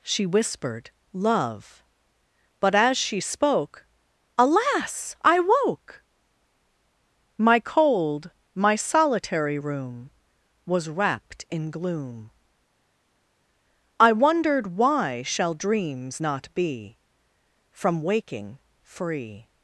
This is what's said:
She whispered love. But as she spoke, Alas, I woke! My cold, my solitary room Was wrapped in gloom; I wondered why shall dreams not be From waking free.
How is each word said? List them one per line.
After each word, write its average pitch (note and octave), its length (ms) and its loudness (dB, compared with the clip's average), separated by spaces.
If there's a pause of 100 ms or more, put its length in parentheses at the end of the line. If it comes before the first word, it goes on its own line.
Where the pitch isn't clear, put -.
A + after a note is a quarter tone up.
She - 240 -4
whispered D#3+ 640 -4 (220)
love. F3+ 720 -2 (760)
But G3 160 2
as B3 220 4
she - 220 -4
spoke, - 680 -2 (520)
Alas, F4 880 2
I E4+ 160 6
woke! G4 640 0 (1300)
My A3+ 220 4
cold, F3+ 720 0 (220)
my G#3 220 2
solitary G3+ 840 0
room C3+ 520 -8 (560)
Was F3 220 -2
wrapped D#3+ 600 -4
in D#3 200 -6
gloom; D3 600 -8 (1700)
I A3+ 140 8
wondered C#4 640 2
why G#3 460 0
shall E3+ 300 -2
dreams D#3 680 -4
not D3 360 -4
be B2 440 -6 (720)
From E3+ 320 -2
waking C3+ 560 -6 (240)
free. B2 680 -10 (140)